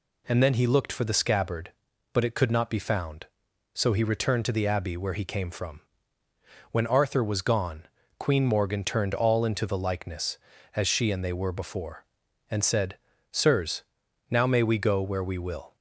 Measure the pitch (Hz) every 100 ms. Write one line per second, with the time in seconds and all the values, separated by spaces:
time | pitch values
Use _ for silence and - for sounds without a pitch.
0 | _ _ - 120 135 120 123 135 - -
1 | 113 107 - 104 95 82 82 _ _ _
2 | _ 123 117 - 120 117 117 107 - 104
3 | 82 76 - _ _ _ _ - 123 104
4 | 110 107 - 123 110 110 104 104 92 87
5 | 95 90 98 104 87 - 85 76 _ _
6 | _ _ _ _ _ - - 117 117 127
7 | 147 135 107 101 - 113 87 80 - _
8 | _ _ - 139 131 107 101 101 92 113
9 | 101 - 113 113 113 104 104 98 92 92
10 | - 80 - - _ - - - 98 -
11 | 110 95 92 90 95 90 87 98 80 -
12 | _ _ _ _ _ 104 - 110 95 -
13 | _ _ _ - 156 117 82 - _ _
14 | _ _ _ 120 127 123 113 110 104 98
15 | 98 95 92 92 90 80 - _